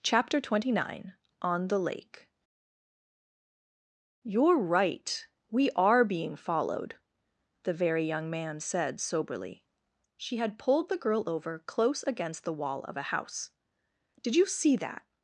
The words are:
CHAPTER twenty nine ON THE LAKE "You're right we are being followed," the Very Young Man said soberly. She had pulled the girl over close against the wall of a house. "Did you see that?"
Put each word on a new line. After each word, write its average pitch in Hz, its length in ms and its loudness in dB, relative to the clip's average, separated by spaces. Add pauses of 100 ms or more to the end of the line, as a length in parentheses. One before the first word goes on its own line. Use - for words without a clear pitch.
CHAPTER 254 380 2
twenty 220 440 0
nine - 280 -10 (300)
ON 180 240 0
THE 202 100 0
LAKE - 500 -4 (2000)
"You're 262 340 4
right 180 680 0 (240)
we 262 240 2
are 220 280 6
being 180 320 -2
followed," - 600 -2 (720)
the 185 80 0
Very 165 320 2
Young 156 220 -2
Man 160 320 -6
said 151 400 -2
soberly. 120 640 -4 (540)
She - 200 -6
had 220 200 -2
pulled 311 320 2
the 381 80 0
girl 220 320 -2
over 165 380 -4
close 240 380 0
against 175 420 -6
the 165 80 -2
wall 139 300 -4
of - 120 -10
a 139 160 -6
house. - 380 -6 (720)
"Did 240 140 -2
you 370 100 8
see 302 320 4
that?" - 260 -6 (200)